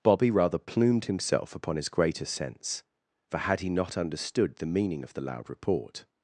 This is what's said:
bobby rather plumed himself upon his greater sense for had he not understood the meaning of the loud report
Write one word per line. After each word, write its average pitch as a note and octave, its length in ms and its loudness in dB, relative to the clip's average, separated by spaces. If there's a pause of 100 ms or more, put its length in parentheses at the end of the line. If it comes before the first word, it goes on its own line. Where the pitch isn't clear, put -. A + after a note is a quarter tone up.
bobby A2 280 6
rather F2+ 260 2
plumed A#2 480 2
himself - 500 -2
upon - 220 -4
his D2 120 -4
greater E2 360 0
sense - 600 -8 (460)
for E2+ 80 -4
had F#2+ 220 0
he F#2 100 -4
not F2+ 280 -2
understood E2 580 -2
the E2 100 -6
meaning F2 380 0
of - 100 -18
the - 60 -6
loud B1+ 300 -8
report - 560 -4 (180)